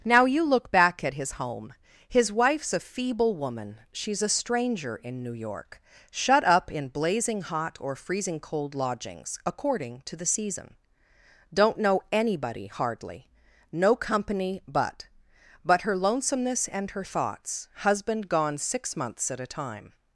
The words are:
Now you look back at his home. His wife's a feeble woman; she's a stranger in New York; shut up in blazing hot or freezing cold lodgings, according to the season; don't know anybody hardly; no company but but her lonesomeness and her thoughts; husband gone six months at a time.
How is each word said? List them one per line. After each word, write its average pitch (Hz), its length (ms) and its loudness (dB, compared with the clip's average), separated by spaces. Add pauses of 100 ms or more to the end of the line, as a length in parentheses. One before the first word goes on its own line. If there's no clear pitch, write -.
Now 240 220 8
you 277 180 2
look 277 280 2
back 180 320 6
at 139 100 -2
his 139 200 -6
home. 120 400 -8 (360)
His 233 220 4
wife's 254 420 2
a 180 60 0
feeble 233 580 -2
woman; 113 440 -6 (120)
she's 208 300 -4
a 208 120 0
stranger 240 600 -2
in 123 260 -10
New 120 120 -8
York; 110 460 -8 (300)
shut - 340 4
up 180 280 4
in 143 180 -6
blazing 196 520 -2
hot 160 380 -6
or 135 160 -4
freezing 180 440 -4
cold 147 340 -6
lodgings, 123 720 -6
according 156 600 -4
to - 100 -12
the 170 100 -12
season; - 500 -4 (760)
don't 208 240 4
know 196 240 2 (100)
anybody 139 540 0
hardly; 110 640 -6 (420)
no 190 240 4
company 202 720 -2
but 139 400 -2 (560)
but 175 180 4
her 208 140 0
lonesomeness 247 720 0
and 196 300 -4
her 196 60 -6
thoughts; - 720 -4
husband 202 520 0
gone 151 300 0
six - 380 -4
months 120 340 -4
at 123 100 -6
a 127 60 -6
time. 117 480 -10 (220)